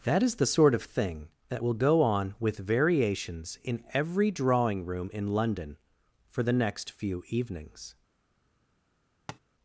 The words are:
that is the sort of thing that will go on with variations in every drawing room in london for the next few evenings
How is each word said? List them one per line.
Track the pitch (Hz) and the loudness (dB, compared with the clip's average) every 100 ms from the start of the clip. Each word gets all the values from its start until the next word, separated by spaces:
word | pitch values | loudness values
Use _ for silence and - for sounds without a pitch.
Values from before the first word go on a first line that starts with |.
that | 117 165 | 2 2
is | 247 | 2
the | - 139 | 0 0
sort | - 151 | 6 6
of | 113 | 6
thing | - - 98 78 76 _ _ | -2 -4 -2 -6 -14 _ _
that | 123 | -4
will | 120 | -2
go | 110 135 165 | 2 4 4
on | 123 101 98 101 | 4 2 -2 -2
with | 113 104 | -2 -2
variations | 95 113 160 165 110 98 - 82 80 - | -2 2 2 2 2 -2 -6 -10 -12 -10
in | - 120 - | -6 -6 -4
every | 139 160 180 214 | -4 -2 0 0
drawing | 175 131 123 117 98 | 2 2 2 2 -2
room | 87 90 92 | -4 -6 -6
in | 107 101 | -4 -2
london | 104 113 95 76 73 _ _ _ _ _ | 0 0 -2 -8 -14 _ _ _ _ _
for | - | -4
the | 120 | 0
next | 123 110 - - | 2 0 -2 -14
few | - 104 90 - | -8 -6 -6 -4
evenings | 117 120 85 73 - - _ _ _ _ _ _ _ _ _ _ _ _ _ - - _ _ | -4 -4 -8 -12 -18 -20 _ _ _ _ _ _ _ _ _ _ _ _ _ -16 -16 _ _